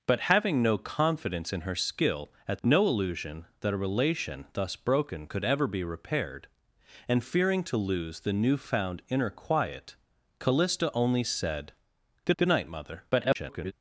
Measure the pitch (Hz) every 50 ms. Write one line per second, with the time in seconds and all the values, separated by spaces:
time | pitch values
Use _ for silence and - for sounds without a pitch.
0 | _ - 123 - - - 180 208 208 208 160 127 117 113 110 98 - - - -
1 | 151 165 165 151 - 95 87 85 82 - 101 87 82 95 90 - - - - -
2 | 170 120 80 73 73 - _ _ _ - 101 - - 117 135 185 214 190 131 104
3 | 95 92 85 - - 78 76 80 82 _ _ _ - 104 101 98 98 95 98 110
4 | 135 156 165 - - - 73 67 69 - _ - 98 92 - - _ 123 131 143
5 | 147 - - 78 76 - - 98 95 110 135 139 147 117 92 95 90 85 82 -
6 | - - 151 143 98 69 67 69 - - _ _ _ _ _ _ _ - - -
7 | - - 123 123 117 - - 180 185 190 190 190 180 - - 113 101 95 95 87
8 | 82 82 80 - - 101 101 101 113 127 143 135 - - - 110 95 92 90 82
9 | _ _ 127 135 127 - - - - - 160 156 117 82 67 67 _ - - _
10 | _ _ _ _ _ _ _ _ - 131 127 143 175 180 - - 170 151 - 120
11 | 120 123 123 123 117 - - - - 82 78 73 73 - - _ _ _ _ _
12 | _ _ _ _ _ - 175 - 190 180 170 120 76 69 85 78 73 - 82 90
13 | _ _ - 123 - - - - 76 67 - - 80 92 - _